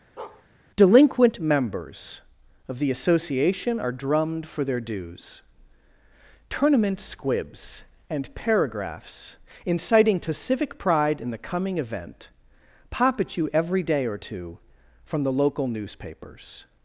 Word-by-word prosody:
Delinquent 245 +3 +7
members 145 -8 -3 0.5
of 130 0 -8
the 145 -2 0
Association 170 - +1
are 125 - -2
drummed 155 +5 -2
for 145 - -4
their 130 -3 -2
dues. 95 -7 -10 1.1
Tournament 220 -10 +2
squibs - - -5 0.3
and 145 -4 -6
paragraphs, 225 -1 -3 0.3
inciting 190 +3 +4
to 160 - -3
civic 260 - -2
pride 150 -6 +2
in 120 - -5
the 115 - -6
coming 180 - -4
event, 115 - -8 0.6
pop 255 -1 +1
at 195 - -3
you 155 -2 -1
every 175 +4 +1
day 145 -6 0
or 105 -2 -5
two 90 -4 -10 0.4
from 150 -3 -3
the 135 - 0
local 140 0 +1
newspapers. 110 -4 -11
155 Hz, 120 wpm, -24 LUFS, 130-190 Hz, 1.1 s, Delinquent